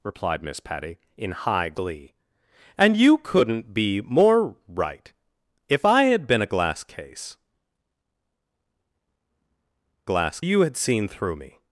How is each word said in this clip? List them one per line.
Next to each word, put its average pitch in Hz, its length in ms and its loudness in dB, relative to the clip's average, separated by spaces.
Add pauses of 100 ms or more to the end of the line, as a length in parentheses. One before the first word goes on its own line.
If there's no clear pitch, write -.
replied 85 400 -6
Miss 73 160 -10
Patty, 80 380 -12 (200)
in 95 140 -8
high 90 380 -4
glee," 78 440 -10 (640)
and 208 180 4
you 277 220 6
couldn't 113 560 -2
be 101 280 0
more 180 540 2 (120)
right 80 440 -8 (560)
if 143 180 0
I 254 200 6
had 226 220 2
been 117 140 2
a 104 60 0
glass 85 360 -2
case,, - 540 -16 (2750)
glass 87 420 -2
you 196 160 2
had 156 160 0
seen 107 320 -2
through 90 260 -6
me. 67 240 -20 (140)